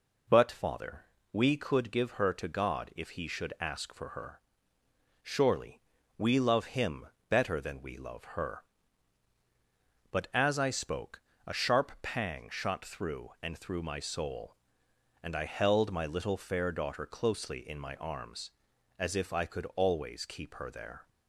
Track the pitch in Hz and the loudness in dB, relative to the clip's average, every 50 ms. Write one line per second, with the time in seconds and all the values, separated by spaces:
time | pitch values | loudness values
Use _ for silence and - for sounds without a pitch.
0 | _ _ _ _ _ - 113 117 120 - - - - 82 62 - - - - - | _ _ _ _ _ 8 8 8 8 6 0 -2 -2 -2 -2 -4 -8 -10 -10 -14
1 | - _ _ _ _ _ - 104 120 139 147 143 - - 143 131 123 107 - 120 | -20 _ _ _ _ _ 0 4 4 4 4 2 0 2 2 2 2 2 0 0
2 | 123 117 - - 104 95 87 - - 87 80 98 101 98 78 62 60 - - - | 0 0 0 2 2 2 2 0 -6 -4 -2 0 0 0 0 -2 -4 -8 -10 -10
3 | 82 - - - 85 78 - - 90 78 - _ 82 80 71 - - - - - | -10 -8 -6 -8 -6 -6 -4 -4 -6 -6 -4 _ -4 -4 -4 -6 -10 -12 -8 -10
4 | - - - - - - - - _ _ _ _ _ _ _ _ _ _ _ _ | -10 -8 -8 -10 -10 -10 -14 -18 _ _ _ _ _ _ _ _ _ _ _ _
5 | _ _ _ _ _ - - - 139 127 95 69 60 60 - _ _ _ _ _ | _ _ _ _ _ -6 4 6 6 6 6 4 -2 -12 -16 _ _ _ _ _
6 | _ _ _ - 104 117 123 135 127 120 117 113 - - - 127 120 90 71 65 | _ _ _ 0 4 4 6 6 6 6 4 4 2 -2 -2 0 0 0 -2 -6
7 | - - _ _ _ _ 107 117 127 - 87 73 69 76 71 67 65 65 62 64 | -10 -18 _ _ _ _ 4 4 4 4 0 -2 -2 -4 -8 -8 -10 -12 -12 -10
8 | 64 60 60 58 - - - 85 78 64 50 - _ _ _ _ _ _ _ _ | -10 -12 -12 -12 -14 -8 -4 -4 -4 -4 -4 -10 _ _ _ _ _ _ _ _
9 | _ _ _ _ _ _ _ _ _ _ _ _ _ _ _ _ _ _ _ _ | _ _ _ _ _ _ _ _ _ _ _ _ _ _ _ _ _ _ _ _
10 | _ _ - 95 - - - 123 135 147 143 143 135 135 - - - - - 65 | _ _ -2 -2 -2 0 2 2 4 4 4 2 0 0 0 -2 -4 -4 -4 -6
11 | 57 - - - _ _ _ _ _ - 87 - - - 120 131 139 - - - | -6 -10 -16 -20 _ _ _ _ _ -8 -4 -2 4 6 6 6 6 2 -6 -10
12 | - - - 127 110 90 76 62 58 55 - - - 104 92 - - - - - | -10 -4 -2 -2 -2 -2 -4 -8 -10 -10 -10 -4 -2 -2 -2 -2 -6 -14 -8 -4
13 | 101 80 71 64 60 62 - _ - 82 82 - - - 92 87 82 78 73 73 | -4 -2 -2 -4 -8 -14 -14 _ -8 -8 -8 -8 -6 -4 -4 -2 -2 -4 -6 -6
14 | - - - - 80 71 64 58 57 - _ _ _ _ _ _ _ _ _ _ | -6 -6 -4 -2 -2 -2 -4 -6 -10 -12 _ _ _ _ _ _ _ _ _ _
15 | _ _ _ _ - 82 80 76 78 - - - 104 101 104 107 110 104 95 82 | _ _ _ _ -8 -4 -4 -4 -4 -4 0 4 6 6 6 6 4 2 0 -2
16 | 80 76 78 90 92 104 98 - - - 95 90 90 90 85 80 76 71 71 - | -2 -2 -2 -2 0 0 -2 -2 -2 -2 -2 0 0 0 0 0 -2 -2 -2 -6
17 | 76 - - - - 117 104 - - - 71 64 62 - 76 73 69 67 69 - | -10 -10 -6 0 0 0 2 0 -6 -8 -8 -10 -8 -10 -10 -10 -8 -10 -10 -8
18 | - 80 76 65 60 57 - - - - _ _ _ _ _ _ _ _ _ - | -6 -6 -6 -6 -8 -10 -12 -12 -12 -12 _ _ _ _ _ _ _ _ _ -4
19 | 92 85 92 98 92 - 85 85 85 - - 95 85 - - - 92 95 87 78 | -2 0 0 0 -2 0 0 -2 -2 -2 -4 -8 -8 -4 0 4 4 4 4 2
20 | 69 60 58 - - - - - - - - - 69 62 58 57 57 55 60 - | -2 -8 -8 -10 -10 -10 -8 -10 -10 -10 -8 -10 -10 -8 -8 -10 -12 -12 -12 -16
21 | - _ _ _ _ | -18 _ _ _ _